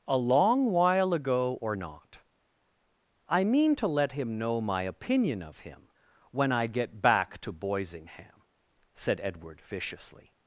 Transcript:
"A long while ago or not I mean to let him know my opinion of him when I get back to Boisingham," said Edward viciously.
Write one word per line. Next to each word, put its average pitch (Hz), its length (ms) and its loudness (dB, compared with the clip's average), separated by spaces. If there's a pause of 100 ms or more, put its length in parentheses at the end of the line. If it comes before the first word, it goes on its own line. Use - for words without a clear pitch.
"A 135 100 2
long 190 540 4
while 185 420 4
ago 127 480 0
or 107 140 -2
not 82 460 -8 (1080)
I 180 160 2
mean 285 320 4
to 233 100 -2
let 147 260 0
him 120 260 -4
know 117 220 -2
my 98 220 0
opinion 127 600 -2
of 78 180 -16
him 71 300 -18 (400)
when 135 220 0
I 117 140 2
get 110 360 -4
back 107 400 2
to 104 100 -8
Boisingham," 87 920 -8 (500)
said 98 280 -2
Edward 82 380 -8
viciously. - 760 -12 (120)